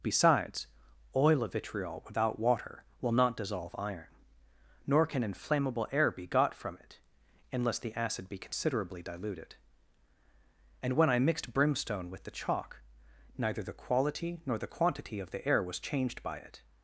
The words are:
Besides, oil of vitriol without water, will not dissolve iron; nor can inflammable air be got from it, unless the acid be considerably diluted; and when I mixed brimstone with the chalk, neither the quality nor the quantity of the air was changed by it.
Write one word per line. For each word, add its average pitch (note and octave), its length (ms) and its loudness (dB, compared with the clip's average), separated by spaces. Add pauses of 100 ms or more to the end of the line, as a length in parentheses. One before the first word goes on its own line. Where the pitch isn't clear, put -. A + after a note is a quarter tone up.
Besides, A2+ 600 4 (500)
oil C#3 280 6
of G2+ 100 -4
vitriol F#2 540 -4
without A2 340 0
water, A#2 440 0 (180)
will A#2+ 100 2
not A#2+ 240 4
dissolve F#2+ 420 -4
iron; F#2+ 300 -4 (800)
nor D3 200 4
can C3+ 160 0
inflammable A#2+ 680 0
air C#3 180 4
be F2+ 160 -8
got C3 280 4
from F2 240 -8
it, - 240 -20 (500)
unless A#2+ 260 0
the A2 180 -6
acid A2+ 340 -4
be F#2+ 80 -8
considerably F#2+ 640 -2
diluted; F2 540 -8 (1300)
and B2+ 120 -2
when D3 160 6
I B2 100 4
mixed D3 320 2
brimstone A#2+ 580 0
with F#2 140 -10
the - 60 -10
chalk, - 500 -6 (560)
neither A2 260 -2
the F#2 120 -8
quality D3 720 -2
nor A#2+ 120 0
the - 140 -6
quantity - 480 -2
of F#2 120 -8
the - 140 -6
air C3+ 160 4
was F2+ 180 -6
changed C3 420 -2
by D#2 160 -4
it. - 240 -16 (220)